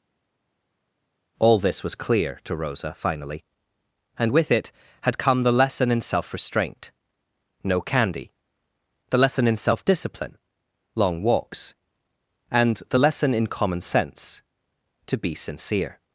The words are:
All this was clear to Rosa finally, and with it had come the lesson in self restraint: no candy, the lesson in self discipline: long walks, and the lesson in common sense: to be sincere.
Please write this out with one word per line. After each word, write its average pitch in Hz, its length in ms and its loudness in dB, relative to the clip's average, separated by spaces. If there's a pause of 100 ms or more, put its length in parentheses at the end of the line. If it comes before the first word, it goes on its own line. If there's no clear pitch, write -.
(1400)
All 113 200 6
this 95 260 -2
was 87 100 -4
clear 87 500 -2
to - 120 -6
Rosa 78 400 -6
finally, 76 480 -4 (720)
and 113 140 0
with 147 220 2
it 113 200 0 (300)
had - 160 0
come 127 240 2
the 120 100 4
lesson 127 380 2
in 117 120 2
self - 300 -4
restraint: - 600 -6 (720)
no 92 180 2
candy, 95 500 -2 (760)
the 123 80 2
lesson 127 300 4
in 113 80 2
self - 280 0
discipline: - 540 -2 (560)
long 90 300 0
walks, - 500 -2 (760)
and 120 380 2
the 127 100 2
lesson 139 360 2
in 113 140 0
common 92 340 -2
sense: - 600 -4 (640)
to 131 100 -2
be 85 180 -4
sincere. 80 680 -4 (140)